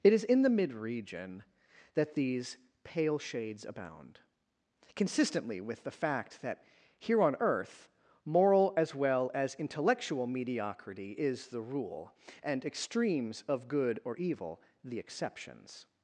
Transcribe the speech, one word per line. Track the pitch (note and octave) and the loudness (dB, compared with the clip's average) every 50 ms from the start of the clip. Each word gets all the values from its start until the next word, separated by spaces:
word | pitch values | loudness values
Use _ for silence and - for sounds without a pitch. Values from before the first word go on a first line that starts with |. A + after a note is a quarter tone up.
| - | 10
It | G3+ A3 | 8 8
is | G#3+ A3 | 8 4
in | G#3+ B3 C4 | 4 4 6
the | C4+ C4 | 6 6
mid | A#3+ G#3 F#3 D3 B2 | 6 4 2 0 -2
region | A2 G#2+ A2+ A#2+ A#2 G#2 - F#2 E2+ F#2 F#2 F#2 G2 - _ _ _ _ _ _ - - _ _ | -6 -4 -4 -4 -4 -6 -6 -8 -8 -8 -8 -10 -12 -16 _ _ _ _ _ _ -20 -20 _ _
that | D#3 D3+ D3+ - | 0 0 0 0
these | D3 C#3 B2+ B2+ B2 B2 - - _ _ _ _ _ _ | 0 0 0 0 -2 -4 -8 -12 _ _ _ _ _ _
pale | - - E3 D#3 D3+ D3+ C#3+ | -6 -2 0 2 2 0 -2
shades | - - - A#2+ A2 A2 G#2+ G#2 G#2+ | -4 -6 -6 -6 -6 -6 -8 -10 -12
abound, | - G2+ - F#2+ E2 D#2+ D#2 C#2+ B1+ - - _ _ _ _ _ _ _ _ _ _ _ _ - - - | -12 -12 -10 -12 -12 -14 -16 -20 -20 -20 -20 _ _ _ _ _ _ _ _ _ _ _ _ -20 -20 -4
consistently | - G#3 F#3+ - - D4+ - - D#3+ - A#2 G#2+ F2+ | -2 -2 0 2 0 0 2 0 -4 -4 -4 -6 -6
with | G2 A2+ A2+ - _ | -6 -6 -8 -6 _
the | C3+ | -10
fact | - - - D#3 C#3+ B2 G#2 - - - | -6 -2 -2 0 0 -2 -4 -6 -14 -8
that | - B2 G2+ _ _ _ _ _ _ _ _ | -6 -6 -6 _ _ _ _ _ _ _ _
here | _ - - A#3 A3 | _ 0 2 4 6
on | F#3+ D3+ C3 - | 6 4 4 2
earth, | B3 G3+ C3 F#2+ G2 - - - - _ _ _ _ _ _ _ _ | 0 2 2 0 -2 -6 -12 -20 -20 _ _ _ _ _ _ _ _
moral | D3+ D#3 F3 F#3+ G3 G3 G3 G3 F#3+ F#3+ | 2 4 6 6 8 8 6 6 4 4
as | E3 E3 - - | 0 0 0 0
well | C#3 C#3 C3+ C3 B2+ B2+ B2+ - | 0 2 2 4 2 0 0 0
as | C#3 C3+ C3 - | -2 -2 -2 -2
intellectual | - D#3 C#3+ - D#3 D3 G3+ B3+ B3 - - D#3+ C3 B2 | -6 -8 -6 -4 0 2 2 2 2 -2 -4 -2 -2 -2
mediocrity | A#2+ B2+ B2+ B2 A#2+ B2+ A2+ G#2 G#2 F#2+ - - - G2 G#2 G2 G2+ | -2 -2 -4 -2 -2 -2 -2 -4 -4 -6 -8 -12 -12 -10 -10 -10 -10
is | G#2 - D#3 C#3 B2+ A2+ - | -6 -2 -2 -2 -2 -2 -8
the | - B2 A#2 | -10 -8 -8
rule, | A2 A#2 C3+ C#3+ A#2 F2+ - D2+ E2+ - _ _ _ - - - - | -8 -4 -6 -6 -6 -6 -8 -10 -12 -14 _ _ _ -20 -20 -10 -4
and | D3 C#3+ C3 C3 | -4 -4 -2 -4
extremes | D3+ - - - - - A#3 A#3 A3 E3+ C#3 A#2+ A2 A2 - - | -6 -8 -8 -10 -2 0 0 2 2 2 0 0 -2 -6 -8 -4
of | - C#3+ B2 A#2+ | -2 -2 -2 -2
good | A#2+ C#3+ D3 C3 A#2+ A2+ A2+ _ | -2 0 2 2 2 0 -2 _
or | B2 A#2 | -6 -4
evil | - F3+ F3+ D3 - F#2 D#2+ E2 - _ _ _ _ - | -2 -2 -2 -2 -4 -6 -10 -10 -12 _ _ _ _ -12
the | B2+ A#2+ G#2 | -8 -8 -8
exceptions. | - - - - E3+ B2 - - - - B1 A1 G1+ - - - - _ _ _ | -8 -10 -8 -6 -6 -6 -6 -10 -16 -16 -16 -18 -20 -20 -20 -20 -20 _ _ _